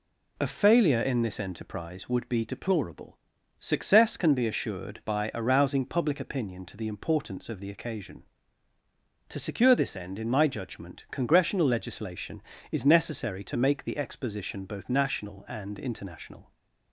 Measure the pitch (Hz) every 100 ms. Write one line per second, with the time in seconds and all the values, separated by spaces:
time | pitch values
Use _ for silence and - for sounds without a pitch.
0 | _ _ _ _ 143 - 208 240 196 117
1 | 131 123 113 - 95 87 - 95 82 92
2 | - 123 - 120 113 127 - 180 90 78
3 | - _ _ _ _ _ - 147 - 208
4 | 226 - 165 127 113 - - 95 98 104
5 | - 104 107 117 117 131 139 139 127 175
6 | 151 139 160 139 104 90 92 107 110 104
7 | - 156 - 95 - 98 98 101 120 110
8 | - - - _ _ _ _ _ _ _
9 | _ _ _ 139 - - 254 220 135 95
10 | 90 98 110 131 151 113 92 - 87 -
11 | - - 117 170 - 196 147 117 117 -
12 | 101 90 - 92 - - - 139 131 165
13 | - 139 113 95 101 120 135 143 - 131
14 | 135 - 120 101 - 98 95 101 - 131
15 | 135 - 101 95 - 113 98 104 - 113
16 | 95 85 - 85 - _ _ _ _